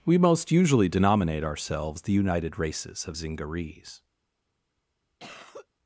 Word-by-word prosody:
We 170 +2 +4
most 170 -2 +3
usually 145 - +5
denominate 95 -4 +2
ourselves 75 +1 -6
the 100 +3 -3
united 85 -5 -1
races 80 -2 -6
of - - -11
Zingarees. 80 0 -10
85 Hz, 105 wpm, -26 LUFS, 80-110 Hz, -, usually